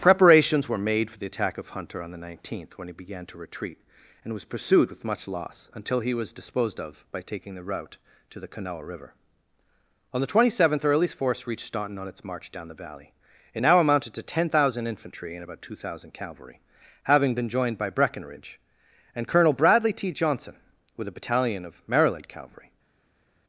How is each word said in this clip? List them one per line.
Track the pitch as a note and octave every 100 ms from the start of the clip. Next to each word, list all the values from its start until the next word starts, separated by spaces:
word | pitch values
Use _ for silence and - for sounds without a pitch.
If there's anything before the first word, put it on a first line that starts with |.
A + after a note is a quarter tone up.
Preparations | F3 F#3+ F3+ D#3+ - D3+ C3+
were | G#2+
made | G#2 A2 A2
for | -
the | G2
attack | - G2 -
of | -
Hunter | G2 F2 F#2
on | E2+
the | E2+
nineteenth, | F2 E2+ - G#2 D#2
when | - F2+
he |
began | E2+ F2+ F#2+ F2+
to | E2+
retreat, | E2 - G2 D#2+ _ _ _ _
and | A2
was | A2 -
pursued | A#2 - F#3 C3
with | -
much | A2+ G#2 -
loss, | F#2 E2 - -
until | A#2+ - B2+
he | A#2
was | A#2+ A2
disposed | - - B2+ A2+ G2
of | D#2 - _
by | F#2
taking | - G2+ G2+
the | F#2
route | F2+ F#2 D#2 - _ _ _
to | G2+
the | F2
Kanawha | - F#2 E2+
River. | D2+ E2+ C2+ _ _ _ _ _ _ _ _ _ _
On | B2+
the |
Twenty | C3+ G#3+ A#3+
seventh | - E3 D3
Early's | D3+ D3 F3
force | - C3 A#2
reached | - A2+ -
Staunton | A2+ G2+ G2
on | F#2+
its | -
march | F#2+ F2 -
down | F#2 E2
the |
Valley. | D#2+ E2 D2 C#2+ _ _ _ _
It | A#2
now | C3 F3+
amounted | D3+ C#3+ A#2
to | -
ten | - D#3+ E3+
thousand | D#3 C#3 A#2+ A#2
infantry | G#2+ - - E2+
and | F2
about | F2 E2+
two | - G#2
thousand | G2 E2+ D#2+
cavalry, | - F#2 D2 B1+ - _ _ - _ -
having | C#3+ C3+
been | A#2+ A#2
joined | B2 B2 A2
by | G#2
Breckinridge, | A2 C3+ G#2 D2 D2 - - _ _ _ _ _ A#2+
and | A#2
Colonel | F3 E3
Bradley | B2 D#3+ A3+ A3
T. | - F#3+
Johnson, | D3 D#3+ C3+ - - _ _ _ -
with | G2+
a | F2+
battalion | - A#2+ B2+ G2 F2
of | - -
Maryland | B2+ D3+ E2+ -
cavalry. | - C2 - - _ _ _ _ _ _ _